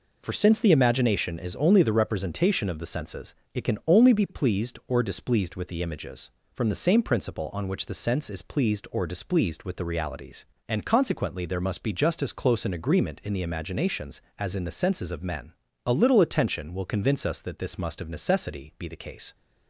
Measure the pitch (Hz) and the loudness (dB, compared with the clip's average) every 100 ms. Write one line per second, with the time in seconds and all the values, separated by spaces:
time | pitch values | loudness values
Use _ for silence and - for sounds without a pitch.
0 | _ _ - - 214 220 214 147 123 123 | _ _ -4 4 4 6 6 6 6 4
1 | 123 101 - 85 90 127 151 208 120 110 | 2 2 -2 -4 -6 0 4 6 6 2
2 | 110 101 92 - 190 - 101 80 82 85 | 2 0 -2 0 0 2 -2 -2 -2 -4
3 | 73 71 - - _ 127 - 107 - 190 | -4 -8 -10 -14 _ -4 -2 -2 4 6
4 | 254 208 202 - 131 98 117 - _ 123 | 8 6 0 0 2 2 -2 -6 _ 0
5 | 110 - - 117 90 - 87 85 85 78 | 0 -2 0 0 0 -4 -6 -4 -4 -4
6 | 69 65 - _ _ - 113 98 - 226 | -8 -8 -10 _ _ -2 0 2 4 2
7 | 226 110 - - 76 101 98 95 - 92 | 2 0 0 -4 -6 -4 -4 -4 -4 -2
8 | - 131 - 98 - - 117 104 - 117 | 0 0 -2 -6 -4 0 0 0 -4 -4
9 | 85 90 - 175 92 - 92 - 85 82 | -2 -4 0 0 0 -2 -8 -6 -4 -2
10 | 76 67 67 - - _ - 110 - 240 | -4 -8 -10 -12 -12 _ -6 -6 2 2
11 | 277 180 87 82 87 90 95 92 110 90 | 2 -2 -2 -4 -4 -2 -2 -2 -6 0
12 | 147 - - - 131 117 107 87 104 180 | 0 0 -4 0 0 0 -2 -4 0 0
13 | 87 - 107 98 85 82 80 92 185 - | 0 -4 -6 -4 -2 -4 -4 -4 -2 -4
14 | 71 - _ - 98 95 87 - 185 190 | -8 -10 _ -8 -4 -2 -2 0 0 0
15 | 82 80 90 78 60 _ _ _ - 123 | -4 -6 -6 -6 -10 _ _ _ -2 2
16 | 254 247 170 - 117 - 76 90 92 104 | 4 4 4 2 0 -2 -6 -6 -2 0
17 | 113 139 87 - - 82 92 - 85 - | 0 0 0 -2 -6 -6 -6 -4 -4 -4
18 | 82 80 - 185 - 73 73 _ 82 80 | -6 -2 0 2 0 -6 -14 _ -10 -10
19 | - 55 - _ _ _ | -14 -8 -8 _ _ _